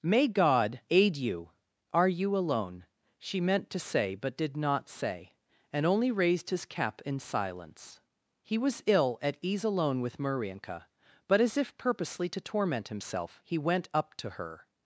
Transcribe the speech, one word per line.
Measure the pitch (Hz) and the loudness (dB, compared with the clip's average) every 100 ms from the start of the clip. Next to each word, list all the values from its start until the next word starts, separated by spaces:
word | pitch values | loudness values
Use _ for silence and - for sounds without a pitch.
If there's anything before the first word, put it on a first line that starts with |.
May | 160 220 285 | 4 4 4
God | 202 165 127 107 120 _ | 4 6 6 2 -2 _
aid | 175 208 | 4 4
you! | 147 120 87 85 _ _ _ _ | 2 -2 -4 -8 _ _ _ _
Are | 165 185 | 2 2
you | 175 196 | 2 0
alone?' | 196 175 120 92 90 - _ _ _ | 0 0 0 -2 -8 -18 _ _ _
she | - 190 | -6 -2
meant | 175 196 - | 2 0 -2
to | 185 | -8
say | - 135 101 | 0 0 0
but | 98 135 | -2 -6
did | 123 156 143 | -4 -4 -2
not | 147 143 - | 0 0 -4
say, | - 123 90 90 _ _ _ _ | -6 -6 -6 -12 _ _ _ _
and | 147 | 0
only | 160 202 254 | 2 2 2
raised | 208 175 175 - | 2 2 2 -2
his | 185 | -6
cap | - - 117 - | -6 -4 -4 -4
in | - 139 | -6 -6
silence. | - 117 98 90 82 - - - _ _ _ _ | -4 -2 -2 -6 -14 -18 -20 -20 _ _ _ _
He | _ 226 | _ -2
was | 269 - - | -2 0 4
ill | 196 131 117 | 4 4 0
at | 143 139 | -2 -2
ease | 180 202 | -4 -2
alone | 220 190 151 127 | 0 2 2 0
with | 120 - | -2 -2
Maryanka, | 139 135 104 95 - 85 - _ _ _ - | -4 -2 -4 -6 -10 -12 -12 _ _ _ 2
but | 202 | 4
as | 233 | 4
if | 277 277 - | 2 -2 -4
purposely | 247 233 170 - 175 | -4 -2 -6 -4 -4
to | 185 | -4
torment | - 208 190 123 - | -4 -2 0 -2 -4
himself | 104 - 95 87 - | -8 -6 -6 -6 -12
he | _ 165 | _ -2
went | 147 180 170 | 0 -2 0
up | 156 - | -4 -4
to | - 107 | -10 -10
her. | - 82 80 _ _ | -8 -10 -10 _ _